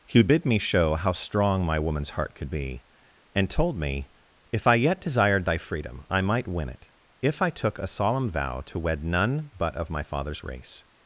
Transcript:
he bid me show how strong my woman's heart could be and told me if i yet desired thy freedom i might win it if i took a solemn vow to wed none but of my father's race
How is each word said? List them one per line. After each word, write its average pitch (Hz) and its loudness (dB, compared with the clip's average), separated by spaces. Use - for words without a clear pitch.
he 117 8
bid 143 4
me 113 2
show 82 2
how 87 0
strong 98 0
my 80 0
woman's 76 -2
heart - -6
could 71 -8
be 65 -6
and 98 0
told 160 0
me 69 -4
if 117 0
i 120 8
yet 147 2
desired 101 2
thy 85 0
freedom 71 -8
i 95 0
might 104 -2
win 85 -4
it - -16
if - 0
i 180 0
took - -2
a 98 -6
solemn 120 0
vow 67 -4
to - -8
wed 80 -2
none 113 0
but 82 -2
of 80 -4
my 76 -6
father's 71 -6
race - -12